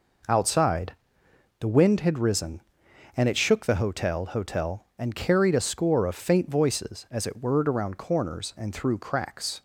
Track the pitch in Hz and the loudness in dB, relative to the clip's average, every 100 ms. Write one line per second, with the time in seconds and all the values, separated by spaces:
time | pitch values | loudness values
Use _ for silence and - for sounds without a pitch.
0 | _ _ - 110 98 - 147 85 92 - | _ _ 2 2 4 2 2 0 -4 -12
1 | _ _ _ _ _ _ 110 117 190 202 | _ _ _ _ _ _ 2 6 6 4
2 | 165 147 113 98 82 80 _ _ _ - | 0 0 0 0 -4 -10 _ _ _ -20
3 | - - 123 101 - 220 - 98 107 - | -10 0 0 2 2 2 2 0 0 -2
4 | 92 82 92 113 95 92 82 95 _ - | -2 -2 -4 -6 -4 -2 -2 -6 _ -8
5 | 120 - - 185 196 147 - - 170 147 | -6 -4 0 2 4 2 -2 -2 0 2
6 | 90 - - 180 - 143 151 - - - | 0 -4 2 2 2 0 2 0 -8 -14
7 | - - - 113 127 143 151 123 98 92 | -8 -6 -6 -6 0 2 2 0 -4 -6
8 | - 170 95 85 87 - 107 - 131 110 | -4 -2 -2 -6 -10 -8 -8 -2 -2 -2
9 | - 139 - - - - | -2 -4 -4 -8 -10 -8